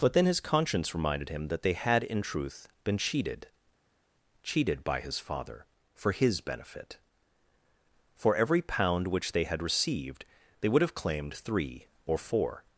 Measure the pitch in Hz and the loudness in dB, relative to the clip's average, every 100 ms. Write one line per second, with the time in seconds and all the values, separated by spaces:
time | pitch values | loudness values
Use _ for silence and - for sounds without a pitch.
0 | 127 175 180 175 - 156 160 90 80 85 | 6 6 4 2 2 2 2 0 -2 0
1 | 76 73 71 76 76 82 92 87 120 117 | 0 0 -4 -6 -4 0 0 0 2 2
2 | 120 110 - 78 69 - - _ - 104 | 2 -4 -2 -4 -4 -8 -20 _ -2 -2
3 | - 147 131 117 - _ _ _ _ _ | 0 -2 -4 -8 -14 _ _ _ _ _
4 | _ _ _ _ - 160 117 67 71 65 | _ _ _ _ -2 0 2 0 -2 -4
5 | 69 - - 69 65 57 - _ _ - | -4 -10 -6 -6 -6 -14 -18 _ _ -2
6 | 104 98 127 90 - 62 - - - - | -2 4 2 2 -4 -8 -10 -14 -14 -18
7 | _ _ _ _ _ _ _ _ _ _ | _ _ _ _ _ _ _ _ _ _
8 | _ _ 110 92 117 170 - - 92 87 | _ _ 2 4 4 2 0 0 2 2
9 | 92 90 - 87 82 82 82 - - 107 | 2 0 0 0 0 -2 -2 -2 -2 -2
10 | 67 131 - _ _ _ 107 120 170 - | -6 -12 -20 _ _ _ 2 4 2 -2
11 | - 76 73 - - 104 69 64 - _ | -2 -2 -4 -10 -2 -2 -2 -8 -18 _
12 | - 80 - 113 62 - _ | -2 -2 0 0 0 -4 _